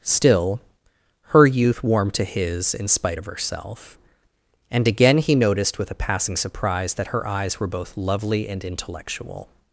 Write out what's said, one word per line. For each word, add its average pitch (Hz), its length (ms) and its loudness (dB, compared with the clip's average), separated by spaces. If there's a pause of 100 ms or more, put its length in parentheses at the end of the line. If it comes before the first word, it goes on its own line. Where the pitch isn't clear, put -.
Still, 98 600 2 (640)
her 151 180 8
youth 120 380 2
warmed 107 320 2
to - 80 0
his 90 500 -2
in 98 140 -6
spite - 320 -2
of - 100 -10
herself, - 720 -10 (720)
and 120 160 2
again 123 320 6
he 151 160 2
noticed 101 420 2
with 101 140 -6
a - 140 -6
passing 95 320 -2
surprise 92 580 -4
that - 140 -6
her 113 180 -4
eyes 98 320 -4
were 101 80 -2
both 92 300 -8
lovely 104 520 -2
and 95 160 -8
intellectual. - 840 -10 (240)